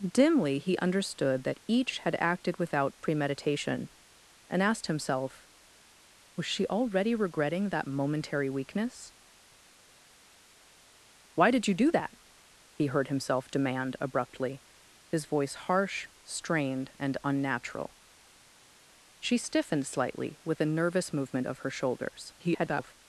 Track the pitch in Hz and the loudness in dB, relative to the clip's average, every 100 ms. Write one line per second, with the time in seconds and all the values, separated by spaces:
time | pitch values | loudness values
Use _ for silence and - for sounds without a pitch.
0 | 190 - 294 311 151 139 180 185 180 190 | 2 6 6 6 4 0 0 0 2 0
1 | 190 - 139 131 139 - - 233 262 - | -2 0 0 2 -2 -4 0 0 0 -2
2 | 175 - 170 175 - 175 175 147 139 - | -2 2 0 2 -2 -2 0 2 0 -2
3 | - 151 143 139 156 143 - 131 - - | -2 0 0 0 -2 -2 -2 -4 -6 -14
4 | - - - - - 208 196 226 - 151 | -20 -20 -20 -20 -4 2 2 0 -2 -4
5 | - 131 131 - - - - - - - | 0 -2 -2 -8 -20 -20 -20 -20 -20 -20
6 | - - - - - - 196 196 254 190 | -20 -20 -12 -8 -4 -2 0 0 2 2
7 | 208 233 190 160 143 175 202 160 143 139 | 2 0 0 2 0 0 0 -2 -2 -2
8 | 139 151 - 143 139 135 131 196 233 - | 0 0 -2 -2 0 -2 -4 -2 -4 -6
9 | - - - - - - - - - - | -18 -20 -20 -20 -20 -20 -20 -20 -20 -20
10 | - - - - - - - - - - | -20 -20 -20 -20 -20 -20 -20 -20 -20 -20
11 | - - - - 190 254 208 175 277 - | -20 -20 -8 4 6 6 2 4 4 4
12 | 151 - - - - - - - 147 139 | -2 -14 -20 -20 -20 -20 -20 -2 0 2
13 | 135 139 - 127 - 131 135 131 131 - | 0 -2 0 -2 0 0 0 0 -4 -4
14 | 131 131 123 - 131 135 - - - - | -2 -2 -4 -4 -6 -6 -16 -20 -20 -20
15 | - 165 147 151 139 - - 185 196 - | -4 -4 0 -2 -2 -4 0 2 2 -4
16 | - - - - - 165 135 131 131 - | -10 -18 -12 -10 -2 0 0 -2 -6 -4
17 | 139 131 143 139 139 120 - - - - | -2 -2 0 0 0 -2 -4 -8 -8 -10
18 | - - - - - - - - - - | -20 -20 -20 -20 -20 -20 -20 -20 -20 -20
19 | - - - 240 - 311 - 151 135 - | -20 -10 0 0 2 -2 0 -2 -2 -2
20 | 123 - 127 - 165 156 156 156 175 180 | -2 -2 -8 -6 -4 0 2 2 2 0
21 | - 147 135 131 127 131 139 - 131 117 | 0 -4 -2 -2 -4 -4 -8 -2 -2 -2
22 | - - - - 175 - 165 147 - - | -6 -8 -18 -6 -2 0 0 -2 -4 -20